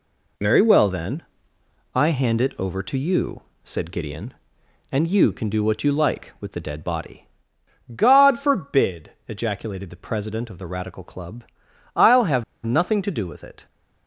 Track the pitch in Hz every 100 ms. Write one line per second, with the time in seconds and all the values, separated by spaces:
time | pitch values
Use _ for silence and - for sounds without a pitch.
0 | _ _ _ _ 104 135 226 175 104 90
1 | 85 156 _ _ _ _ _ _ _ 127
2 | 151 131 123 113 131 - 95 92 - 131
3 | 151 175 65 - _ _ - - 87 87
4 | 73 73 120 _ _ _ _ _ _ 135
5 | 165 196 127 - 107 107 107 107 143 143
6 | 143 - - _ 101 - 80 78 87 85
7 | - - _ _ _ _ _ _ - 113
8 | 226 269 277 247 285 214 143 139 107 87
9 | 78 _ - 107 113 101 113 95 92 90
10 | - 107 104 110 117 98 87 90 92 95
11 | 90 - 87 120 - _ _ _ _ -
12 | 208 254 196 131 113 _ 113 135 180 214
13 | 196 139 90 - - - - _ _ _